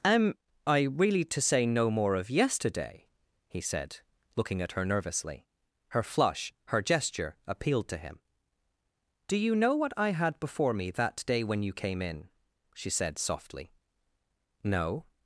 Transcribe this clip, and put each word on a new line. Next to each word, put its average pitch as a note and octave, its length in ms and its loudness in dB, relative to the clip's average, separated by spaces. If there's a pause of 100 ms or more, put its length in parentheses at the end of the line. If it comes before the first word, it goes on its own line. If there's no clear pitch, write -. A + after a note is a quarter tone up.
"Am G#3+ 320 4 (300)
I D3 160 4
really E3+ 440 2
to - 160 -4
say B2+ 240 4
no A#2 260 4
more G#2 240 4
of F#2+ 140 -2
yesterday?" B2 760 -2 (400)
he F2 140 -8
said, C#2+ 380 -6 (360)
looking G2 260 -2
at F2 120 -4
her F#2+ 120 -2
nervously. F2 600 -4 (440)
Her A#2 140 0
flush, - 500 0 (120)
her A2 160 0
gesture, G#2 540 -2 (120)
appealed B2+ 420 -2
to F2 80 -6
him. D#2 220 -14 (1080)
"Do G3 100 0
you A3 180 2
know A#3 200 4
what D4 220 0
I G#3 140 0
had E3 280 0
before C#3+ 340 0
me F#2 180 -2
that - 340 -2
day A#2+ 180 0
when G#2 200 0
you G2 100 -2
came F#2+ 280 -2
in?" D#2+ 280 -6 (440)
she - 160 -8
said, D#2+ 300 -2
softly. - 520 -6 (920)
"No. G2 420 0 (200)